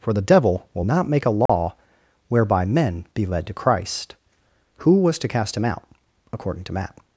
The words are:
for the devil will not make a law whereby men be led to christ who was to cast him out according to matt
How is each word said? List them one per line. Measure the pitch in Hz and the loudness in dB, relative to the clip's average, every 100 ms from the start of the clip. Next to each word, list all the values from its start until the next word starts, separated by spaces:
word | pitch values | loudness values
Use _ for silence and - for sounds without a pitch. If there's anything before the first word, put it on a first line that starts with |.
for | - | -2
the | 104 | -2
devil | 98 185 113 90 - | 4 6 6 0 -6
will | 90 | -4
not | 90 165 151 | -2 0 0
make | 147 123 | 0 0
a | |
law | 107 123 95 85 - _ _ _ _ _ | 0 2 2 -2 -8 _ _ _ _ _
whereby | 120 107 95 92 | 0 2 2 2
men | 143 135 85 - | 0 0 -4 -8
be | - 95 | -6 -2
led | 87 80 | -2 -4
to | |
christ | - - 104 87 - - - _ _ _ _ _ _ | -4 0 0 -2 -10 -12 -20 _ _ _ _ _ _
who | 160 196 | 2 4
was | 180 156 | 2 -2
to | 123 | -4
cast | 120 107 - | -2 -4 -2
him | 113 | -4
out | 85 _ _ _ _ _ | -4 _ _ _ _ _
according | - 95 87 92 | -10 -8 -8 -8
to | |
matt | 92 90 - _ | -8 -8 -12 _